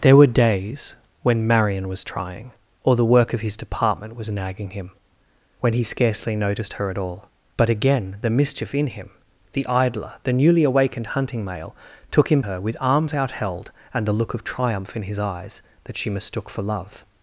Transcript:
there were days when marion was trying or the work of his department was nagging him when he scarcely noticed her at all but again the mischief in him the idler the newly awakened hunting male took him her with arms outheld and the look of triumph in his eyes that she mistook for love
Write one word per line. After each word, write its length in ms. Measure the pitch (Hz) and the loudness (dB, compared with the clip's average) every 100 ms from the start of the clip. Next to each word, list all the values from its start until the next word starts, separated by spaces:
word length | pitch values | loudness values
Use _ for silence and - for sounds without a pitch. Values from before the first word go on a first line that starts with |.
there 160 | 135 139 | 10 10
were 240 | 139 120 | 8 6
days 540 | 117 98 98 139 - - _ _ | 2 2 -4 -8 -10 -12 _ _
when 240 | 127 117 | 0 2
marion 420 | 113 113 107 95 95 | 4 4 2 -2 -4
was 160 | 95 | -6
trying 500 | - - 90 90 117 _ _ _ | -6 -8 -8 -10 -14 _ _ _
or 140 | - | 2
the 180 | 120 117 | 4 6
work 220 | 123 117 | 4 4
of 60 | 110 | -2
his 140 | 107 | -4
department 600 | - - - 113 104 107 | -6 -6 -2 0 -2 -8
was 160 | 120 107 | -10 -6
nagging 400 | 101 95 95 98 | -4 -6 -8 -10
him 180 | 101 90 _ _ _ _ _ _ _ | -10 -12 _ _ _ _ _ _ _
when 140 | 120 | 0
he 100 | 117 | 2
scarcely 520 | 117 - 120 107 - | 0 2 0 0 -4
noticed 380 | 107 101 101 104 | -2 -2 -2 -6
her 160 | - 98 | -4 -4
at 80 | 95 | -4
all 320 | 92 90 - _ _ | -6 -8 -16 _ _
but 140 | - 117 | 0 0
again 480 | 107 131 135 95 101 | 2 2 0 -2 -4
the 100 | 117 | 0
mischief 420 | 117 139 - 101 | 2 2 0 -4
in 140 | 139 147 | -2 -2
him 240 | - - _ _ _ _ | -6 -16 _ _ _ _
the 160 | - - | -6 0
idler 460 | 127 127 120 76 - | 2 2 -2 -10 -6
the 100 | - | -2
newly 300 | 127 151 170 | 4 4 4
awakened 500 | 143 131 135 - 113 | 4 2 2 -2 -6
hunting 320 | 139 131 117 | -4 -4 -4
male 300 | 98 87 87 - - - - | -6 -8 -10 -14 -20 -20 0
took 220 | - - | 2 4
him 100 | 143 104 | 2 0
her 140 | 92 | -4
with 160 | 101 - | -4 -2
arms 340 | 131 143 156 | 0 2 0
outheld 580 | 147 131 - 104 90 - _ - | -2 -4 -4 -4 -4 -12 _ -8
and 120 | 120 104 | -2 0
the 120 | 107 | 0
look 160 | 113 | -2
of 80 | 117 | -4
triumph 540 | - - 123 101 95 113 | -6 -2 -2 -2 -4 -8
in 60 | |
his 180 | 98 104 | -6 -4
eyes 420 | 104 90 98 - _ _ | -4 -6 -10 -12 _ _
that 140 | - - | -8 -6
she 120 | 110 | -4
mistook 380 | 98 - 113 - | -4 -4 -6 -6
for 140 | - | -6
love 420 | 101 104 95 - _ _ | -4 -4 -6 -18 _ _